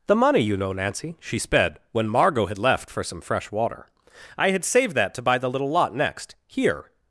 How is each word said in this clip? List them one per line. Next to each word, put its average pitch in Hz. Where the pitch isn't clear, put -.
"The 202
money, 247
you 104
know, 95
Nancy," 98
she -
sped, 95
when 110
Margot 123
had 98
left 110
for 98
some 87
fresh -
water. 110
"I 190
had 190
saved 247
that 104
to 127
buy 127
the 127
little 135
lot 139
next 123
here." 147